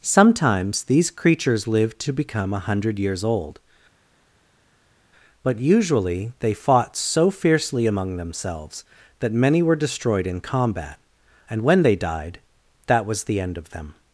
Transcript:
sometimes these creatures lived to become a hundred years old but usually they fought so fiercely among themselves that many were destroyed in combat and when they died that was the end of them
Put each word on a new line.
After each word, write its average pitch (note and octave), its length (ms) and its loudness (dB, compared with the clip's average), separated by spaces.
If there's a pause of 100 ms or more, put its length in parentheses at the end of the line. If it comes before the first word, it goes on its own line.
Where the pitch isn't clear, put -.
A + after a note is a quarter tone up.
sometimes B2 800 4
these E3 260 2
creatures B2 560 0
lived A2 320 0
to C#3+ 140 -6
become A2 400 -4
a G2 120 -6
hundred G#2 320 -2
years G2 260 -4
old G2 360 -4 (1800)
but B2+ 160 -2
usually B2 800 0
they A2 160 -2
fought A#2+ 420 0
so F3 360 0
fiercely D3+ 560 0
among F#2+ 280 -2
themselves E2+ 680 -10 (340)
that A2+ 140 -4
many C3+ 280 4
were E3 140 2
destroyed A#2 540 -2
in F#2 120 -6
combat F#2+ 580 -4 (500)
and A2 140 -4
when F3 180 4
they A2+ 160 4
died E2 440 -6 (460)
that A#2 200 2
was G#2+ 180 -6
the G2+ 160 -2
end F2+ 160 -6
of D#2+ 140 -14
them D#2 240 -14 (180)